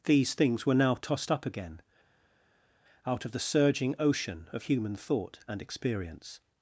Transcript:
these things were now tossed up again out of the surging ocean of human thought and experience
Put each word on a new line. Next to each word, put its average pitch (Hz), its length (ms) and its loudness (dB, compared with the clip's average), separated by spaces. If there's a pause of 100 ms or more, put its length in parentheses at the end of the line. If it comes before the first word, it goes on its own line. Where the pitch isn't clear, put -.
these 143 280 4
things 127 320 2
were 135 80 4
now 131 280 4
tossed - 280 -4
up 143 160 0
again 87 360 -8 (1300)
out 127 180 -2
of 117 60 -6
the - 80 -6
surging 143 600 4
ocean 98 520 0
of - 140 -8
human 110 340 -2
thought 101 520 -4
and 104 120 -8
experience 95 800 -6 (220)